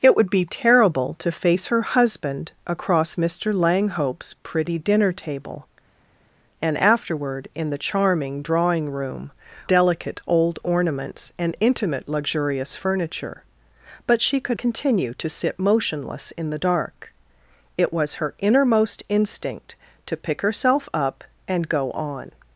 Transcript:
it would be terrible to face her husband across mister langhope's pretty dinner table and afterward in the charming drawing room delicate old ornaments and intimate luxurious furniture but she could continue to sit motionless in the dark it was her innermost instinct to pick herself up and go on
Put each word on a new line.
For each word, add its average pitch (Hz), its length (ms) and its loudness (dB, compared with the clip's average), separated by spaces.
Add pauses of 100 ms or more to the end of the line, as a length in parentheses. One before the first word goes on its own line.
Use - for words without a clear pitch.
it 262 140 8
would 196 160 2
be 185 140 2
terrible 170 720 4
to 170 120 0
face 175 360 2
her 233 160 0
husband 160 680 0 (120)
across 170 540 0
mister 170 340 -2
langhope's 175 880 0
pretty 165 380 -2
dinner 202 320 2
table 139 560 -8 (920)
and 156 160 0
afterward 143 800 0
in 156 160 -2
the 143 60 -2
charming 156 640 0
drawing 165 480 0
room 135 440 -6 (320)
delicate 180 600 2
old 170 380 2
ornaments 175 760 -2
and 170 220 -2
intimate 208 480 0
luxurious 147 680 -2
furniture 185 680 -4 (640)
but 233 140 4
she - 180 0
could 254 200 -2
continue 220 560 0
to - 160 -6
sit - 300 -2
motionless 190 720 -2
in 160 180 -6
the 151 100 -4
dark 175 540 -2 (640)
it - 160 2
was 156 220 0
her 151 240 -4
innermost 220 680 2
instinct 208 680 -4 (300)
to 160 100 -4
pick - 240 -4
herself 254 540 0
up 139 280 -2 (240)
and 170 220 -2
go 135 220 -2
on 143 400 -6 (240)